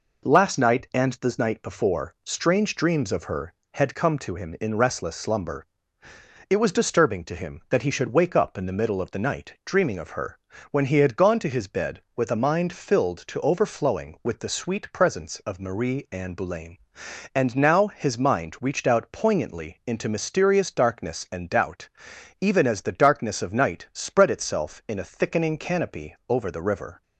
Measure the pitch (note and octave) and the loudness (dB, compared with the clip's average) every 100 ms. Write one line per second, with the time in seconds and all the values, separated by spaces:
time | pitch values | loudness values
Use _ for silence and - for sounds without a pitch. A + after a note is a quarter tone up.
0 | _ _ B2+ D#3+ G3 - A#2+ A#2+ - B2+ | _ _ 4 6 6 4 4 2 0 0
1 | C3 - B2+ A2+ A2+ A2 A2+ - G#2+ E2 | 0 0 -4 0 -2 -2 -8 -2 0 0
2 | C2+ _ - - E3+ F#3+ G#3+ - D#3+ D#3+ | -4 _ -10 -2 2 2 0 0 0 0
3 | G#2+ G2 - D#2 D2 _ _ - C#3 - | -2 -4 -4 -6 -6 _ _ -2 -2 2
4 | E3+ D3 - - E2 D#2+ G#2+ G#2+ B2+ - | 0 0 -6 -8 -8 -6 -4 2 2 2
5 | F2 - - G#2+ E2 C#2 - _ _ _ | -8 -6 -4 -2 -2 -8 -12 _ _ _
6 | - - - - - G3 A3 A#3 - - | -20 -20 -20 -20 0 2 4 2 2 4
7 | D3+ F#2+ E2 F2 D#2+ D2 _ C3 C3+ - | 4 2 -8 -8 -8 -10 _ 0 0 -2
8 | A#2+ C3 F3 E3+ - - F#2 F#2+ A2 G2 | 2 2 4 2 0 -4 -4 -2 0 -2
9 | F2 F#2+ C#3 D2+ - - - F#3+ E3 F#2 | -4 -4 -4 -4 -10 -18 -2 0 0 -4
10 | D2+ - C2 - _ - - D3 C3+ C#3+ | -8 -8 -8 -10 _ -20 -2 0 4 4
11 | C#3+ A2 F#3+ A3+ E3 A#2+ G2 F#2 D2 - | 4 6 4 4 -2 -4 -4 -4 -6 -8
12 | _ - A2+ A2+ C3+ D#3+ F3 - - G3 | _ -4 -2 0 2 0 -2 -6 0 2
13 | F2+ F2 - C#3 C#3 F3 G#3 - C#3+ F#2 | 2 -4 -4 0 2 2 0 0 -2 -2
14 | C#2+ D#2+ A#2+ A2 G#2+ - - G3 - - | -6 -6 -6 -4 -6 -6 -4 -6 -8 2
15 | F3 F2+ D#2+ - - F#2 F#2+ F#2+ B2 C3 | 2 2 -12 -10 -10 -8 -6 -4 -2 -4
16 | - F#2 F#2 F2+ F2+ E2+ E2 E2+ _ - | -6 -8 -8 -6 -6 -6 -10 -20 _ -20
17 | - - - - C3 B2+ C#3+ F3 G#3 - | -16 -16 -4 0 0 4 4 4 2 0
18 | D3 A#2 C3+ G2+ D#2+ - B2+ - C#3 A#2 | -2 2 2 2 -2 -6 -6 0 2 2
19 | - - A3 G3 A2 E2+ D#2+ - - A2+ | 0 -2 0 2 -2 -8 -12 -10 -8 -4
20 | A#2 G#2+ - F#3+ G3 G3 F#3 - A#2+ - | -4 -4 -4 2 4 2 0 2 2 0
21 | F2 - - F#2 F2 A#2 D2+ - - _ | -8 -8 -10 -10 -2 0 0 -6 -20 _
22 | - - - _ F#3+ F#3+ C3 G#2 - F#2+ | -20 -20 -20 _ 2 4 2 0 -4 4
23 | C#3+ D3 A2 - F#2+ A2 B2+ E2+ - - | 4 4 -2 -4 -4 0 0 -2 -14 -12
24 | - - F#3 G#2 - F#2 D2+ - - G#2 | -2 4 4 4 -2 -4 -4 -8 -8 -8
25 | F2+ - F3 F3 D#3+ D#3 - F3 B2 E2 | -8 -4 -2 0 -2 -4 -4 -4 -4 -8
26 | D2+ - - B2 G2+ E2 F#2 G2+ A1 - | -14 -16 -2 -2 -2 -4 -4 -4 -6 -16
27 | _ | _